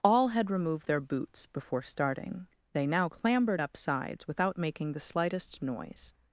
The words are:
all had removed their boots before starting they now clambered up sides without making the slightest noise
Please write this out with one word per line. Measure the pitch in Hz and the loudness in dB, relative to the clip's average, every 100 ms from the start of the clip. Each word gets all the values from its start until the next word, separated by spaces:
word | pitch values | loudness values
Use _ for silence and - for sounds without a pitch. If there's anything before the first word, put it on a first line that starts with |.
all | 202 240 262 | 8 6 4
had | 226 196 | 2 0
removed | 190 165 156 - | 0 0 -2 0
their | 147 | 0
boots | 139 135 - - - | 0 -4 -4 -10 -10
before | 143 - 127 | -10 -4 -4
starting | - - 139 135 - 185 185 _ _ | -4 0 0 0 -6 -10 -12 _ _
they | 147 143 | 0 2
now | 170 175 | 2 0
clambered | - 226 247 226 180 | 2 2 4 2 0
up | 147 - | -2 -4
sides | - 135 - - - | -2 -2 -2 -8 -6
without | 151 185 - | 0 0 0
making | 160 - 151 | -4 -2 -4
the | 147 | -4
slightest | - 170 175 185 - - | -2 0 0 0 -6 -6
noise | 131 120 - - - _ _ | -4 -4 -8 -14 -18 _ _